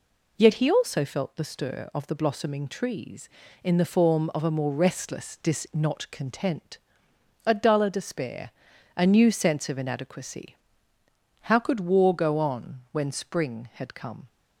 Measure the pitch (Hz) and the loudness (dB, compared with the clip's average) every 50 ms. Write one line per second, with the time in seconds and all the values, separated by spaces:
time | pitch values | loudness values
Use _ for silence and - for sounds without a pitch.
0 | _ _ _ _ _ _ _ - 214 220 208 - 247 277 370 494 480 - - 160 | _ _ _ _ _ _ _ 6 6 6 6 6 2 4 4 4 2 2 -2 -2
1 | 143 - - 147 135 - _ - 151 - - - 147 127 - - - - - 147 | -2 -2 -2 -4 -4 -4 _ -8 -8 -8 -6 -8 -6 -6 -6 -8 -10 -8 -8 -8
2 | 139 - 151 143 156 147 131 - - 151 143 139 143 135 - - 247 254 226 143 | -6 -6 -6 -2 -2 -2 -2 -2 -8 -8 -6 -6 -8 -10 -6 -6 -6 -4 -4 -8
3 | - - 101 - - _ _ - - - - _ - 185 175 175 170 - - 185 | -10 -12 -16 -18 -20 _ _ -20 -20 -20 -20 _ -2 2 2 2 2 2 4 4
4 | 170 165 160 156 160 160 - 151 151 165 156 156 151 147 139 143 175 185 - - | 6 6 4 2 0 -2 -4 -2 -2 -2 0 0 -2 -2 0 2 2 2 2 -2
5 | - - 135 - - - - _ - 170 147 - - - - 156 156 151 - - | -10 -10 -10 -12 -12 -14 -18 _ -2 -2 -2 -2 -6 -8 -4 -2 -2 -2 -4 -6
6 | - _ - - 139 131 - - - 190 165 - _ _ - _ _ _ _ _ | -12 _ -12 -10 -10 -10 -8 -4 -4 -4 -4 -4 _ _ -20 _ _ _ _ _
7 | _ _ _ _ _ _ _ _ _ 226 220 208 - 226 214 208 208 202 180 196 | _ _ _ _ _ _ _ _ _ 0 0 4 4 4 4 4 2 0 -2 -4
8 | - - - - 135 120 - - - - _ _ _ _ _ _ _ _ _ - | -8 -6 -8 -8 -8 -8 -8 -12 -12 -14 _ _ _ _ _ _ _ _ _ 2
9 | 180 190 202 214 233 233 202 - - 175 151 143 - - 139 131 131 127 123 113 | 4 6 8 8 8 6 4 2 0 0 0 0 -4 -6 -6 -6 -6 -6 -6 -8
10 | 127 _ - - - - - - - - _ _ _ _ _ _ _ _ _ _ | -10 _ -14 -14 -14 -12 -14 -14 -16 -16 _ _ _ _ _ _ _ _ _ _
11 | _ _ _ _ _ _ _ _ _ - 220 233 226 - 285 208 180 175 190 190 | _ _ _ _ _ _ _ _ _ 2 2 2 2 0 -4 -2 0 2 4 6
12 | 185 185 175 - 170 156 151 156 156 147 127 117 - - 139 127 - _ - 151 | 6 4 4 2 0 0 2 0 0 -2 -2 -6 -10 -14 -16 -16 -18 _ -6 -4
13 | 143 143 - - - _ - 175 156 131 113 110 120 117 _ - 131 123 - - | -4 -4 -6 -8 -12 _ -2 -2 -2 -2 -4 -12 -14 -16 _ -12 -12 -12 -10 -12
14 | - 120 107 - - - _ _ _ _ _ _ | -12 -12 -12 -12 -16 -20 _ _ _ _ _ _